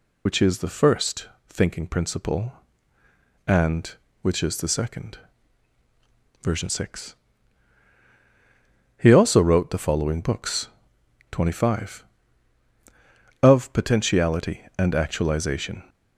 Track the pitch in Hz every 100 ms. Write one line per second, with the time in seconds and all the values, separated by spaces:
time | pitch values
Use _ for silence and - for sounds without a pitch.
0 | _ _ 98 - 98 90 87 - 147 123
1 | - - - _ _ - 90 - 80 90
2 | 85 101 - 78 117 - _ _ _ _
3 | _ _ _ _ - 92 82 82 - -
4 | _ _ 95 - 80 - 85 - 117 -
5 | 113 - _ _ _ _ _ _ _ _
6 | _ _ _ _ - 82 90 - - -
7 | - _ _ _ _ _ _ _ _ _
8 | _ _ _ _ _ _ _ _ _ _
9 | 120 131 233 110 85 85 - 92 - 76
10 | 76 82 - - - - - _ _ _
11 | _ _ _ - 85 - 117 104 95 -
12 | _ _ _ _ _ _ _ _ _ _
13 | _ _ _ _ 131 131 - - - 117
14 | - 92 82 82 85 87 - - 90 78
15 | 76 - 80 76 78 69 - - - _
16 | _